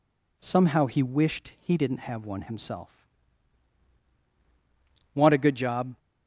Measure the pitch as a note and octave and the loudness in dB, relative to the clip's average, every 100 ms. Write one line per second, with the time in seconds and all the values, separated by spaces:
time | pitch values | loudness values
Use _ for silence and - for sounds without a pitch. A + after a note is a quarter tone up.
0 | _ _ _ _ - F#3 F3+ D3+ C3+ D3 | _ _ _ _ 0 2 4 2 0 0
1 | B2+ C3+ D#3 - - _ - F3 C3+ B2 | 0 0 0 -2 -14 _ -4 -2 0 -4
2 | - A#2 G#2+ F#2+ E2+ A2 - F#2 E2+ _ | -8 -10 -8 -10 -8 -8 -8 -8 -14 _
3 | _ _ _ _ _ _ _ _ _ _ | _ _ _ _ _ _ _ _ _ _
4 | _ _ _ _ _ _ _ _ _ _ | _ _ _ _ _ _ _ _ _ _
5 | _ C#3+ D3+ D3 D3 B2+ B2+ A#2+ B2+ A#2+ | _ 4 6 6 2 0 -4 -4 -6 -10
6 | _ _ | _ _